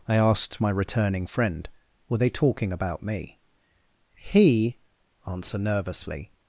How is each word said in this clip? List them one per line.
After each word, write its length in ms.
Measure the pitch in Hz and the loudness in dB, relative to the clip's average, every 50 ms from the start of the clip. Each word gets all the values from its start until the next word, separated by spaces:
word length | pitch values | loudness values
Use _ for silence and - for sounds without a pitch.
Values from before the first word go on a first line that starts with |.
| _ | _
I 80 | - 110 | 0 2
asked 440 | 110 110 110 110 - - - - - | 4 4 4 4 2 0 -4 -4 -2
my 100 | 110 104 | -2 0
returning 580 | 98 98 98 - - 117 107 101 95 92 92 | 0 0 -2 0 0 0 0 0 0 -2 -4
friend; 420 | - - - 120 101 82 80 80 - - _ _ _ _ _ _ | -4 -2 -2 -2 -2 -2 -6 -10 -14 -16 _ _ _ _ _ _
"were 100 | _ 120 | _ 0
they 120 | 107 123 123 | 0 0 0
talking 420 | - - 156 139 - - 113 98 | 2 2 2 2 2 0 -4 -4
about 300 | 90 85 92 95 80 - | -4 -4 -4 -6 -6 -6
me?" 380 | - 104 107 90 - - _ _ _ _ _ _ _ _ _ _ _ _ _ _ _ _ _ | -6 -8 -8 -8 -8 -12 _ _ _ _ _ _ _ _ _ _ _ _ _ _ _ _ _
He 640 | - - - - 202 214 160 120 110 110 117 123 _ _ _ _ _ _ _ _ _ _ | -20 -12 2 4 6 6 8 6 4 2 0 -4 _ _ _ _ _ _ _ _ _ _
answer 300 | 98 92 92 87 - - | -8 -8 -4 -4 -4 -4
nervously. 760 | 101 101 104 104 101 87 92 87 - - - 80 73 95 _ _ _ _ | -2 -2 0 0 -2 -2 -2 -4 -4 -4 -4 -8 -10 -10 _ _ _ _